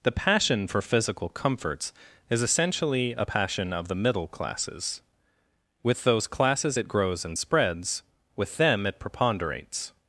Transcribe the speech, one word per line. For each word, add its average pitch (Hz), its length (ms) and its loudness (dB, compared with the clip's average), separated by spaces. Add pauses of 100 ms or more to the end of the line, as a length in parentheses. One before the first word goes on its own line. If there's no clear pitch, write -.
The 123 80 2
passion 143 560 2
for 101 140 0
physical 107 480 0
comforts - 640 -4 (360)
is 117 120 2
essentially 131 720 0
a 113 120 -2
passion 95 500 -2
of 85 140 -4
the 92 80 -2
middle 101 320 0
classes: - 760 -8 (840)
with 120 200 2
those 113 220 4
classes 135 520 2
it 117 120 0
grows 92 380 2
and 82 120 -6
spreads, 92 680 0 (320)
with - 220 -2
them 127 280 4
it 98 140 -2
preponderates. 92 920 -2 (160)